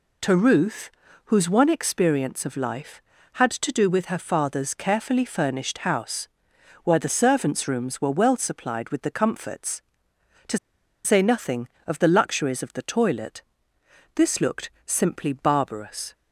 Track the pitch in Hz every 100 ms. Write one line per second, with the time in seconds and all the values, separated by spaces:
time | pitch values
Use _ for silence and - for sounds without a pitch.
0 | _ _ - 180 240 180 196 - - _
1 | _ - _ 214 170 208 294 320 - -
2 | 175 143 131 - 147 139 127 117 - -
3 | _ _ _ - 247 - - 254 196 185
4 | - 180 - 165 143 139 135 - - 214
5 | - 254 247 - 143 131 123 - 185 135
6 | 110 - - _ _ _ _ - - 160
7 | 156 - 240 269 147 165 - 127 127 -
8 | 139 143 240 247 - 156 131 113 117 143
9 | - - 220 - - - - - _ _
10 | _ _ _ _ - 214 _ _ _ _
11 | - 202 196 240 - 120 120 _ - 156
12 | 170 185 - - 139 127 131 - - 233
13 | 220 113 110 - _ _ _ _ _ _
14 | _ - 330 - 143 - - _ - -
15 | 185 - 147 135 156 147 127 107 104 -
16 | - _ _